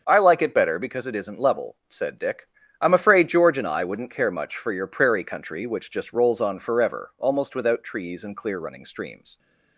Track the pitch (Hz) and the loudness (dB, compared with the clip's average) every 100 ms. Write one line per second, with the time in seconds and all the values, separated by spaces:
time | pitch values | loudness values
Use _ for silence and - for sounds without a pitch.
0 | - 196 190 160 151 113 87 82 123 127 | 4 6 6 6 4 2 2 0 -4 -6
1 | 123 107 95 101 131 76 58 _ _ - | -6 -6 -8 0 0 0 -6 _ _ -6
2 | 76 67 87 - _ _ _ _ 165 180 | -6 -4 -6 -6 _ _ _ _ 2 4
3 | - 190 156 170 170 135 95 78 90 104 | 6 6 6 4 4 2 -2 -2 -2 -4
4 | 123 - 117 87 73 - 120 92 92 - | -8 -2 -2 -2 -8 -8 -6 -6 -6 0
5 | 135 107 82 80 - 80 120 104 - 101 | 2 2 -2 -12 -10 -10 -6 -6 -6 -8
6 | - 113 120 110 104 95 - 117 113 52 | -4 2 2 2 -2 -4 -4 0 0 -2
7 | - _ 127 139 139 127 117 117 - 113 | -14 _ -2 -2 -4 -2 -2 -2 -4 -10
8 | 87 87 104 101 110 95 80 65 67 - | -8 -10 -10 -8 -6 -6 -8 -14 -16 -12
9 | 80 50 - - _ _ _ | -12 -12 -20 -20 _ _ _